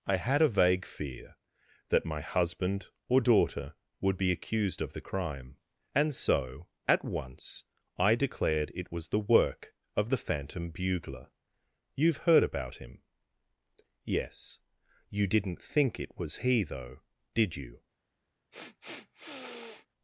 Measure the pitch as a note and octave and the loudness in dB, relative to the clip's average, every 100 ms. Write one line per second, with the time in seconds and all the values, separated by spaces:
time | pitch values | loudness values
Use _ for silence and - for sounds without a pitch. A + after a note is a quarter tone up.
0 | - F#2+ G#2 C#3+ D#3 G2 F2+ F#2 - - | 0 0 0 2 4 6 4 4 -2 -8
1 | C#2+ A#1+ A#1+ - _ _ _ _ _ E2+ | -6 -6 -14 -20 _ _ _ _ _ 0
2 | E2+ D2+ D#2 F#2 F2+ - F#2 G2 - _ | 2 -4 -2 0 0 0 -2 -2 -6 _
3 | _ B2+ B2 G#2+ D#2+ - C#2 - _ _ | _ 2 6 6 4 -2 -8 -14 _ _
4 | G2 F#2 F#2+ F2 - A2 G2+ - D2 - | 0 2 0 0 -2 0 0 -2 -6 -6
5 | - F#2+ F2 C#2 C2 C2+ _ _ _ C#3 | -6 -4 -2 -4 -10 -18 _ _ _ -2
6 | D#3 C#3 - D#2 B1+ C2+ - _ - E3+ | 0 2 2 2 0 -10 -16 _ 0 0
7 | C3+ E2+ C2 C2+ - - _ _ _ - | 0 -4 -4 -10 -10 -10 _ _ _ 0
8 | G2 A#2 C3 - E2+ D#2 D2+ - F2+ E2+ | 2 4 0 0 2 2 0 -6 -6 -6
9 | - G#2+ G#2 A2+ D2+ - - _ _ - | -2 -2 4 4 4 -2 -18 _ _ -4
10 | A2 B2 - D2+ C#2 F2+ E2+ D#2 F#2 F#2 | -2 -2 -2 -4 -4 -6 -6 -4 -2 -2
11 | D#2+ B1+ C2 _ _ _ _ _ _ - | -4 -12 -14 _ _ _ _ _ _ 0
12 | D#3+ D#3 - D#3+ E2+ D2 B1 - B1 B1 | 0 2 4 6 6 -2 -6 -10 -14 -14
13 | _ _ _ _ _ _ _ _ _ _ | _ _ _ _ _ _ _ _ _ _
14 | - F2 B1+ - - - _ _ _ _ | -2 -2 -2 -10 -14 -16 _ _ _ _
15 | _ G2+ G2 G#2+ F#2+ E2+ - D3+ C3+ - | _ -2 2 2 2 -6 -2 2 2 -2
16 | C#2+ - E2 - B2+ B2 E2+ C#2 B1 C2+ | -8 -6 -6 -2 0 0 0 -6 -10 -14
17 | _ _ _ A2+ G2+ D#2 B1 A#1 _ _ | _ _ _ 0 0 -2 -10 -14 _ _
18 | _ _ _ _ _ - - _ - C#4+ | _ _ _ _ _ -20 -20 _ -16 -16
19 | - _ E4 C#4 B3+ A#3+ A3+ G#3+ _ _ | -18 _ -16 -14 -14 -14 -16 -18 _ _